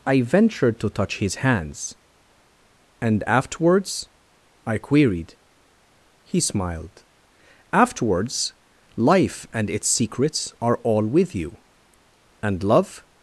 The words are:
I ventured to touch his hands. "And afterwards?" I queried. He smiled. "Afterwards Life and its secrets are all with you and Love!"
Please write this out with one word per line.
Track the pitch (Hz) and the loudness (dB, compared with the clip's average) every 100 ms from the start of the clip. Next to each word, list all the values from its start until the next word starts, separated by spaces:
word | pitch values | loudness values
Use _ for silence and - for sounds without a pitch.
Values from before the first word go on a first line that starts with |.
I | - 135 | 2 2
ventured | 120 180 226 - 123 110 | 4 4 4 4 0 0
to | 104 | -4
touch | - 95 - | -2 -4 -2
his | 98 | -4
hands. | - 131 113 78 69 - - _ _ _ _ _ _ _ _ _ _ | 0 0 0 -4 -12 -14 -14 _ _ _ _ _ _ _ _ _ _
"And | 117 107 - | 0 0 2
afterwards?" | 120 - - 165 185 185 - - _ _ _ _ _ | 0 0 0 2 2 0 -10 -12 _ _ _ _ _
I | - 110 | -6 -6
queried. | - 147 139 87 82 - _ _ _ _ _ _ _ _ | 2 4 4 2 -8 -18 _ _ _ _ _ _ _ _
He | _ 180 | _ -2
smiled. | - 104 90 82 80 - _ _ _ _ _ _ _ | -2 -2 -4 -6 -12 -20 _ _ _ _ _ _ _
"Afterwards | 185 247 - 117 90 123 - - _ _ _ _ - | 2 2 0 0 0 -2 -4 -8 _ _ _ _ 0
Life | 120 190 113 - - | 2 4 2 -4 -8
and | 117 104 | -6 -4
its | 101 - | -2 -2
secrets | - 113 - 151 - - - | -2 -2 -2 -2 -2 -10 -4
are | 120 117 | -2 0
all | 117 107 | 0 0
with | 107 151 185 | 2 2 0
you | 98 76 - _ _ _ _ _ _ _ _ | -4 -8 -12 _ _ _ _ _ _ _ _
and | 107 92 | -4 -2
Love!" | 95 139 190 - _ _ | 2 2 2 -10 _ _